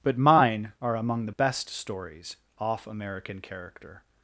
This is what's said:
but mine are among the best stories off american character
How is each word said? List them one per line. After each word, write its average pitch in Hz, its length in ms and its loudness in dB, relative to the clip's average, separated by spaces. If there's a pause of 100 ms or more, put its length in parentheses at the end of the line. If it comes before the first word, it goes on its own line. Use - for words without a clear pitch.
but 131 140 0
mine 123 640 6
are 120 140 0
among 117 300 -2
the 107 80 -6
best 127 420 0
stories 87 680 -10 (220)
off 110 280 -4
american 101 540 -8
character 90 600 -14 (200)